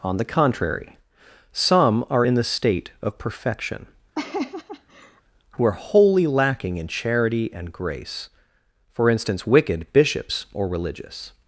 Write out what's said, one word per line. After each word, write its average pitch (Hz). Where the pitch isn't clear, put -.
On 95
the 110
contrary, -
Some 127
are 120
in 123
the 120
state -
of -
perfection, -
who 120
are 101
wholly 196
lacking 135
in 82
charity 117
and 85
grace, -
for 117
instance 110
wicked 104
bishops -
or 98
religious. -